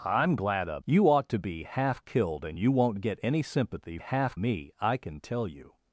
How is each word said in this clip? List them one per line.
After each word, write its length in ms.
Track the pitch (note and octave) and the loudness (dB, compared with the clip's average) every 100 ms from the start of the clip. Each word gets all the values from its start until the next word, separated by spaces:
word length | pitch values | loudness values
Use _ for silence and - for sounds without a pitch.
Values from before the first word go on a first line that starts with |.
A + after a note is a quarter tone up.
"I'm 320 | F2 A2 E3 | 2 2 2
glad 320 | C3 G2 G2 F2 | 2 2 0 -2
of! 160 | D2 | -6
You 240 | - F3 F#3 | 2 6 6
ought 220 | D3 - | 6 2
to 80 | A2 | -4
be 240 | G2 D#2+ | -4 -8
half 420 | - - C3+ B2 | -6 -2 -2 -2
killed, 400 | - B2+ F2+ D2+ | -2 0 0 -2
and 140 | D#2+ E2+ | -6 0
you 120 | A#2 | 2
won't 300 | C3 B2 G2+ | 4 2 0
get 180 | A2 F#2+ | -4 -2
any 200 | A2+ D#3 | -2 -2
sympathy 540 | C#3+ D3 A#2+ F2+ - E2 | 0 -2 -2 -6 -10 -12
half 420 | - C3 C3 - | -4 -2 -2 -2
me, 320 | A2+ F#2+ D2 _ | -2 -2 -6 _
I 160 | G#2+ | -2
can 240 | C3 - D2+ | -2 -6 -12
tell 300 | - A#2+ G#2 | -6 -4 -4
you." 260 | C#2+ B1+ _ _ | -8 -18 _ _